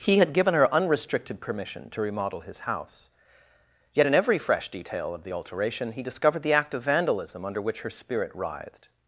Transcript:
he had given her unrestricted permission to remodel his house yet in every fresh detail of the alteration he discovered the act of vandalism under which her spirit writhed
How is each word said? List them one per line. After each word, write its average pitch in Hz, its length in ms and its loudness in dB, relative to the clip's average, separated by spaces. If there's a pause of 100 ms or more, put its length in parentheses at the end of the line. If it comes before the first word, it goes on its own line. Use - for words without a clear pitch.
he 196 160 6
had 160 160 6
given 180 220 4
her 139 180 6
unrestricted 147 680 0
permission - 500 -8
to 110 100 -6
remodel 101 380 -4
his - 200 -14
house - 520 -8 (840)
yet 143 140 6
in 139 80 4
every 202 240 4
fresh - 320 0
detail 87 440 -6
of 85 100 -12
the 92 100 -6
alteration 101 580 -4
he 123 120 -10
discovered 151 400 0
the 151 100 2
act 147 200 2
of 123 120 -6
vandalism 113 600 0
under 101 160 -4
which 107 200 -4
her 113 100 -8
spirit 107 420 -4
writhed 87 540 -8 (200)